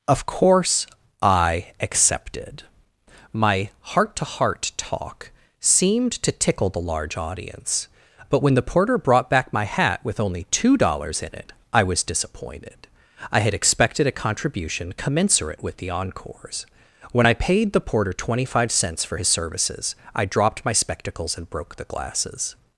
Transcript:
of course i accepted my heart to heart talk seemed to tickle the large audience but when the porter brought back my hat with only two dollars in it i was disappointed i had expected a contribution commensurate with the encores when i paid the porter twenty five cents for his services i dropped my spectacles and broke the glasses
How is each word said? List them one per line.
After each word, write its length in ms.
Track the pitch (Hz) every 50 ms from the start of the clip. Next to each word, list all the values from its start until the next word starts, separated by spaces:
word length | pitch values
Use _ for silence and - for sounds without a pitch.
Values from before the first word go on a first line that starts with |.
| _
of 180 | - 139 - -
course 600 | - - - - 185 185 185 170 - - - - _ - _ _ _ _ _
i 520 | 107 101 95 90 85 85 82 90 - - _ _
accepted 840 | - - - - - - - - _ - - - - - - - - _ _ _ _ _ _ _ _ _ - - - -
my 380 | - 110 110 104 101 95 101 - _ _
heart 340 | _ - - 175 214 214 _
to 100 | - 156
heart 460 | - - - 131 107 98 - - - _
talk 560 | - - - - - - - - _ - - - _ _ _ _ _
seemed 520 | - - - - 180 190 214 240 254 240
to 200 | - - - -
tickle 400 | - _ - - - - 110 92
the 80 | - 87
large 380 | 85 82 80 78 76 76 -
audience 720 | - 82 80 85 90 - - - - - - - - - _ _ _ _ _ _ - - _
but 100 | - 135
when 140 | 135 143 135
the 80 | 123 120
porter 340 | - - 170 196 233 254
brought 320 | 208 - 135 123 123 123 -
back 240 | 139 131 131 - -
my 120 | 110 107
hat 340 | 101 - - 175 117 85 - -
with 160 | 117 101 -
only 260 | 107 101 87 87 82
two 300 | _ - - - 240 277
dollars 460 | 254 117 87 73 73 73 78 78 -
in 80 | 90 90 -
it 200 | - - - - _ _ _
i 120 | - 117 98
was 200 | 92 90 - -
disappointed 840 | - - - - - - - - 62 71 78 - - - _ - _ _ _ _ _ _ - - -
i 100 | - 110
had 120 | 107 113 98
expected 540 | 95 - - - - 117 113 - - 147
a 120 | 135 - -
contribution 760 | - 113 107 - - 151 - 101 82 - - - 82 87 -
commensurate 720 | - - 139 139 160 190 196 - - 82 78 80 - -
with 120 | 87 -
the 120 | - 87 90
encores 760 | 87 87 95 92 - - - - - - - - - - - _ _ _ _ _ _ _ - -
when 160 | - 120 117
i 80 | 120
paid 400 | 117 - - - 180 214 226 202
the 80 | - 190
porter 320 | - - - 110 101 92
twenty 340 | 90 - - - 117 123 131
five 240 | - - 120 120 117
cents 320 | - - - 87 82 -
for 140 | - - -
his 140 | - 87 -
services 680 | - - 82 80 - - - - - - - - - _ - -
i 120 | - - 107
dropped 400 | 95 - 113 101 110 - - -
my 80 | 123
spectacles 680 | 110 - - - 95 - _ 98 - - 82 80 - -
and 100 | 82 -
broke 280 | - 80 73 - -
the 120 | - - _
glasses 680 | - 69 69 64 - - - - - - - - - _ _ _ _